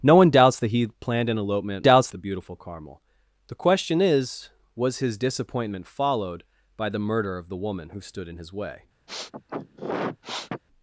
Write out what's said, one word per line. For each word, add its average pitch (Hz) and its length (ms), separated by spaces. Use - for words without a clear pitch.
No 147 120
one 180 160
doubts 131 280
that 113 120
he 117 160
planned 117 420
an 113 80
elopement 101 480
doubts 127 280
the 95 80
beautiful 92 400
Carmel; 78 440
the - 80
question 175 460
is, 143 480
was 123 220
his 117 200
disappointment 113 720
followed 107 560
by 107 140
the 104 100
murder 104 380
of 85 100
the 95 80
woman 92 380
who 101 80
stood 90 260
in 82 80
his 85 160
way?" 95 320